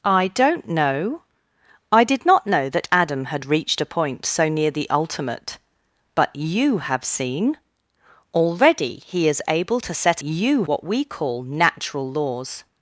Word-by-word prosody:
"I 190 -2 +3
don't 270 - +2
know. 165 - -1 0.7
I 225 +2 +8
did 270 +6 -1
not 370 - +6
know 140 -9 +1
that 170 - -2
Adam 150 -7 +2
had 140 0 -6
reached 155 +2 +1
a - - -1
point 150 -4 -4
so 160 -2 +2
near 155 0 0
the 150 0 -5
ultimate. 145 -5 -3 0.6
But - - +2
you 200 - 0
have 130 -3 -3
seen. 150 - -1 0.8
Already 170 - +3
he 175 -3 0
is 150 -2 0
able 180 +10 0
to 175 - -7
set 170 -2 +1
you 200 - 0
what 145 0 -2
we 220 - -1
call 125 - -6
natural 140 -2 0
laws." 130 -4 -5
165 Hz, 155 wpm, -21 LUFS, 145-205 Hz, 0.8 s, I